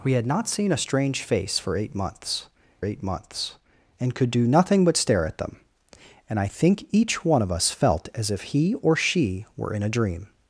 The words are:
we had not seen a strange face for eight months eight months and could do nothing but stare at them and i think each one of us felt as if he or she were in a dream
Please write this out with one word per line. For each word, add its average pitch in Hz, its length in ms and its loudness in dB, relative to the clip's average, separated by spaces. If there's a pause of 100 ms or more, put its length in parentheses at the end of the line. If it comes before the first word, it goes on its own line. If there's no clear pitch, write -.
we 135 100 0
had 120 120 0
not 180 240 -2
seen 208 220 0
a 147 60 2
strange 135 460 -2
face 98 360 -2
for 90 180 -2
eight 107 180 -4
months - 520 -6 (380)
eight 104 180 -4
months - 540 -6 (420)
and 127 160 -2
could 120 160 0
do 120 160 2
nothing 180 380 4
but 165 120 4
stare 90 300 2
at - 120 -8
them - 180 -8 (720)
and 104 120 -2
i 101 60 0
think 180 440 2
each 226 340 0
one 151 180 4
of 90 80 0
us 87 200 0
felt - 440 2
as 107 160 -4
if 98 120 -2
he 165 320 0
or 160 220 2
she 101 480 0 (120)
were 110 160 -6
in 104 100 -2
a 104 60 0
dream 101 420 -2 (200)